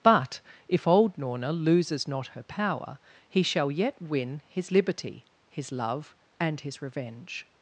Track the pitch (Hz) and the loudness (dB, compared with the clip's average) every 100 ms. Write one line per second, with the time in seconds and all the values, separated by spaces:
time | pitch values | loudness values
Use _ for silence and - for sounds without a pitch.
0 | 226 208 135 - - - - 180 165 185 | 8 6 2 -10 -18 -20 -2 0 6 6
1 | 220 180 131 123 123 170 156 175 170 147 | 6 0 -6 -4 -4 0 4 4 4 -4
2 | - 139 127 - - - 208 151 - 139 | -4 -6 -8 -14 -10 -4 -2 -2 -8 -14
3 | _ - _ 190 175 175 143 147 240 - | _ -20 _ 0 2 2 0 0 -2 -4
4 | 160 147 123 147 _ - 180 185 196 180 | -4 -2 -2 -8 _ -8 2 2 2 -4
5 | 117 104 _ _ _ - 135 127 113 131 | -8 -14 _ _ _ -10 -8 -4 -4 -4
6 | 151 _ _ _ 165 151 147 - 139 139 | -8 _ _ _ -4 -2 -10 -10 -10 -8
7 | 120 117 180 - - _ | -10 -14 -14 -14 -14 _